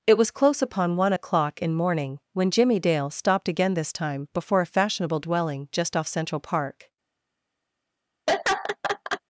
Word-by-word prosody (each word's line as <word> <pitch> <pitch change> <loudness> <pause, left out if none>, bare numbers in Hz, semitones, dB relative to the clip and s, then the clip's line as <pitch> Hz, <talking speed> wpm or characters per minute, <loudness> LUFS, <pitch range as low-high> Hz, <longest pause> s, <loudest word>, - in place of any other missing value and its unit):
It 220 -1 +9
was 230 -1 +3
close 280 +1 +3
upon 180 -8 0
one 190 +1 +3
o'clock 165 -5 0
in 165 -2 0
morning 160 -5 -1
when 185 -1 +1
Jimmie 230 +1 +4
Dale 155 -5 +1
stopped 190 +4 +1
again 185 +2 +1
this 160 -3 -2
time 145 -3 -5
before 185 +2 +1
a - - -2
fashionable 180 -3 0
dwelling 155 -4 -3
just 170 +2 -1
off 160 -1 0
Central 160 -2 -3
Park. - - -5
175 Hz, 150 wpm, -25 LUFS, 155-190 Hz, -, It